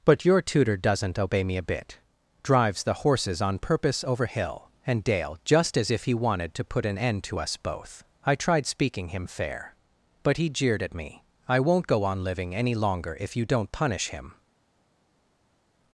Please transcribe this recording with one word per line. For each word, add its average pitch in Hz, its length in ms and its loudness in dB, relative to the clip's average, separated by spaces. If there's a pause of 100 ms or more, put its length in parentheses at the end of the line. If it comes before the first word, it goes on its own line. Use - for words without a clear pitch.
But 147 220 6
your 180 160 6
tutor 113 360 2
doesn't 98 420 0
obey 98 240 2
me 92 140 0
a 90 60 -4
bit, - 360 -6 (420)
drives 120 420 2
the - 220 -2
horses 107 340 2
on 98 200 0
purpose - 440 0
over 123 220 0
hill 90 440 -6 (180)
and 117 160 0
dale, 80 420 0
just 160 320 4
as 117 140 0
if 110 140 -2
he 127 100 0
wanted 104 400 -2
to - 80 -6
put - 240 -2
an 101 100 -2
end 107 280 -2
to 90 140 -4
us 78 200 -4
both. - 480 -8 (200)
I 143 120 2
tried 160 280 2
speaking 104 440 -2
him 90 180 -6
fair, - 480 -8 (480)
but 139 140 2
he 160 120 0
jeered 120 340 0
at 85 120 -6
me. 80 300 -12 (240)
I 127 100 4
won't 170 280 2
go 107 180 2
on 95 180 -2
living 90 320 -2
any 120 200 0
longer 90 440 -2
if - 160 -6
you 120 100 0
don't 113 280 0
punish 113 360 -2
him!" - 260 -12 (1600)